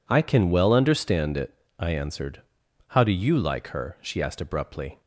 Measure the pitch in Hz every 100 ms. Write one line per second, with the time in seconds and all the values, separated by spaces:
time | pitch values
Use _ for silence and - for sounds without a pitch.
0 | _ 127 160 127 90 87 98 120 135 151
1 | - 87 76 71 67 _ _ - 85 78
2 | 73 - 69 - _ _ _ _ _ 131
3 | 110 92 117 160 78 65 - 73 64 -
4 | - - 71 - 80 76 71 - 67 -